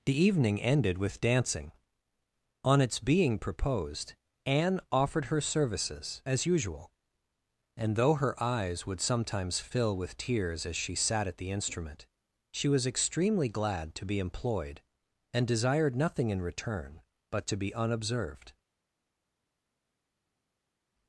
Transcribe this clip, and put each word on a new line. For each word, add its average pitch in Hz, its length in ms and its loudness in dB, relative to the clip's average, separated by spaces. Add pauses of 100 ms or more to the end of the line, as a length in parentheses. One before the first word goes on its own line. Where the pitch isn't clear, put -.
The 139 180 4
evening 135 360 4
ended 113 380 4
with 98 240 -2
dancing. 117 520 0 (880)
On 139 180 6
its 127 180 0
being 139 380 2
proposed, 95 800 -4 (320)
Anne 165 320 2 (120)
offered 135 340 2
her 151 160 0
services, - 840 -2
as 131 200 0
usual; 107 480 -2 (840)
and 110 200 0
though 135 180 6
her 131 260 -2
eyes 107 460 -2
would 95 140 -4
sometimes 107 580 -2
fill 110 380 0
with 90 200 -6
tears 90 480 -2
as 85 120 -4
she - 180 -4
sat 107 320 0
at 90 100 -6
the 92 140 -6
instrument, 87 560 -6 (460)
she - 160 0
was 131 180 2
extremely 170 600 0
glad 98 480 -2
to - 80 -8
be 101 160 0
employed, 87 600 -4 (500)
and 120 160 2
desired 127 480 2
nothing 139 340 0
in 95 100 0
return 82 600 -6 (280)
but 104 180 -4
to 104 100 -2
be 98 180 -4
unobserved. 113 760 -4 (2500)